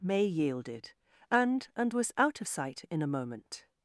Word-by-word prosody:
May 195 +2 +3
yielded, 130 - -3 0.4
and 250 +2 +4
and 235 0 0
was 240 -1 0
out 285 -4 +4
of 215 - -4
sight 135 -5 -4
in 160 -2 -1
a 150 - -1
moment. 125 -5 -6
180 Hz, 170 wpm, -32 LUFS, -, 0.4 s, and